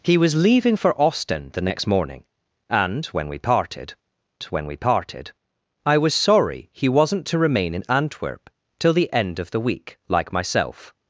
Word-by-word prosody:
He 175 0 +5
was 165 -2 +3
leaving 230 +7 +5
for 185 -6 +1
Ostend 80 - 0
the 90 - -4
next 95 +1 -2
morning, 85 - -1 0.5
and, 100 - 0
when 75 - -5
we 70 0 -8
parted - - -2 0.5
when 75 -1 -5
we 75 0 -9
parted, - - -2 0.5
I 150 +1 +4
was 155 0 +2
sorry 210 +1 +3
he 135 - -1
wasn't 155 +6 +2
to 165 - -1
remain 125 - +1
in 90 - -6
Antwerp 140 +4 -3 0.3
till 165 0 +3
the 175 0 +1
end 95 -8 -1
of 90 -1 -7
the 115 - -2
week 120 +1 -5
like - - 0
myself. - - -3
140 Hz, 175 wpm, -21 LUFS, -, 0.5 s, He